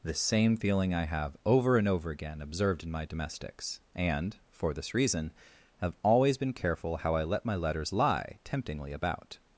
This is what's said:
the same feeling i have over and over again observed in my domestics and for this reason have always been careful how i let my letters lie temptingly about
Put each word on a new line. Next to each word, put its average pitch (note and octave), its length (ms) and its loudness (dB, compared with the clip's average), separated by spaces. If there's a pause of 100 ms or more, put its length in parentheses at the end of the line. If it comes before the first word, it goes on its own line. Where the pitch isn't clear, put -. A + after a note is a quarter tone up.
the D#2+ 120 -4
same A2 420 4
feeling G2 400 2
i E2+ 120 0
have D2+ 380 -4
over B2+ 320 4
and G#2 120 4
over F2 220 0
again D2+ 300 -8
observed E2 440 0
in E2 60 -6
my D#2+ 140 -4
domestics - 760 -8 (160)
and F2 400 0 (120)
for - 240 -2
this D2 220 -8
reason G2 380 0 (460)
have F2+ 260 -2
always B2+ 340 6
been C3 140 -2
careful E2 460 -2
how D#2+ 180 0
i D#2+ 80 2
let F2 200 -2
my G#2+ 120 0
letters D#2+ 360 -2
lie G2 520 0
temptingly D2+ 480 -6
about - 460 -6 (180)